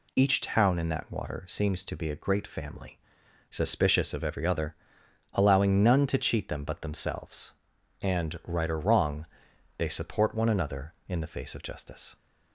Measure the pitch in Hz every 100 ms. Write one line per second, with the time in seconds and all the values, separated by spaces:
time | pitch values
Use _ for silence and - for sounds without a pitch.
0 | _ - 135 - - - 101 87 82 82
1 | - 85 78 80 87 - 104 92 - 80
2 | 80 73 - 101 - - 73 73 - -
3 | _ _ _ _ _ - 80 - 95 -
4 | 82 71 78 - 80 85 76 _ _ _
5 | _ _ _ - 101 95 98 98 107 135
6 | 139 127 - 113 - 73 73 76 78 78
7 | - - - - - _ _ _ _ _
8 | 98 92 82 82 - 85 82 80 85 110
9 | 76 73 78 _ _ _ _ - 80 -
10 | - - 107 110 113 101 76 69 71 _
11 | - 90 80 - 62 - - - - -
12 | - - _ _ _